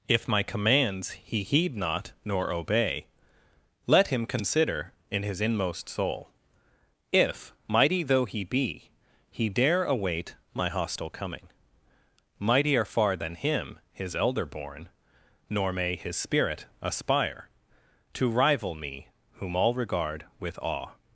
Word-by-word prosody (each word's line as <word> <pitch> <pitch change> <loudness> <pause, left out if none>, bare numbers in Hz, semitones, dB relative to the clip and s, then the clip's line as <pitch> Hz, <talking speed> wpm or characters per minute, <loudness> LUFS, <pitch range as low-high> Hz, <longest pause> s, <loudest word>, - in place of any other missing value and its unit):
If 115 -2 +3
my 105 -1 +3
commands 110 -2 +3
he 110 -3 -4
heed 145 - +2
not, 90 -6 -2
nor 95 -3 -1
obey, 100 +6 0 0.8
Let 195 - +8
him 125 -4 0
consider 125 +7 0 0.2
in 100 - 0
his 100 -1 -4
inmost 100 -6 -1
soul - - -3 0.8
If, - - +3
mighty 120 +12 +5
though 130 -4 +3
he 105 -2 -4
be, 125 +6 -2 0.4
he 115 - -1
dare 140 - +3
await 95 - -1 0.2
My - - 0
hostile - - -4
coming; - - -8 0.9
mightier 125 +3 +4
far 105 -2 +2
than 85 -1 -6
him, 150 - -2
His 95 -3 -7
elder - - +1
born; - - -11 0.6
nor 100 -3 +1
may 90 -1 -1
his 80 - -6
spirit - - 0 0.2
aspire - - -1 0.6
To 125 - +1
rival 130 - +3
me, 70 -4 -9 0.2
whom 90 -2 -7
all 115 +6 +3
regard 85 -11 -3
with - - -6
awe." - - -4
105 Hz, 130 wpm, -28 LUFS, 95-125 Hz, 0.9 s, Let